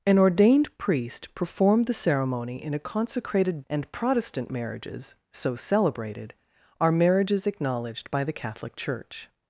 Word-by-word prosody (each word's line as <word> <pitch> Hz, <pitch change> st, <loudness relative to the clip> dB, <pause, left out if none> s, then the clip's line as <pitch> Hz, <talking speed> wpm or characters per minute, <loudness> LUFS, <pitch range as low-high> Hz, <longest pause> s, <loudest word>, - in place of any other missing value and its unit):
An 195 Hz, 0 st, +6 dB
ordained 205 Hz, +10 st, +6 dB
priest 130 Hz, -9 st, -3 dB
performed 200 Hz, +6 st, +3 dB
the 245 Hz, -, -1 dB
ceremony 130 Hz, -, -1 dB
in 150 Hz, -, -6 dB
a 150 Hz, -, -2 dB
consecrated 195 Hz, -, -2 dB
and 150 Hz, -1 st, -4 dB
Protestant 235 Hz, -, -2 dB
marriages, 115 Hz, -3 st, -8 dB, 0.2 s
so 130 Hz, -2 st, -3 dB
celebrated, 120 Hz, -, -1 dB, 0.5 s
are 165 Hz, 0 st, +4 dB
marriages 190 Hz, +4 st, +3 dB
acknowledged 125 Hz, -, -4 dB
by 140 Hz, -1 st, 0 dB
the 155 Hz, -, -4 dB
Catholic 110 Hz, -6 st, -9 dB
Church. -, -, -7 dB
165 Hz, 135 wpm, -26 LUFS, 130-200 Hz, 0.5 s, An